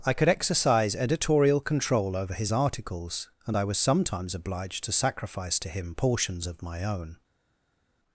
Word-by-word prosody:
I 130 - +2
could 155 +4 +2
exercise 115 - +4
editorial 145 +1 +3
control 130 -9 0
over 95 0 -4
his 110 +1 -3
articles, 110 -10 -2 0.2
and 110 - -3
I 100 -1 +1
was 100 -1 -2
sometimes 105 - +1
obliged 95 0 -7
to - - -6
sacrifice 90 -3 0
to - - -8
him 90 -4 -8
portions 95 -7 0
of 85 0 -11
my 85 +1 -8
own. 85 -6 -6
100 Hz, 155 wpm, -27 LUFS, 90-130 Hz, 0.2 s, exercise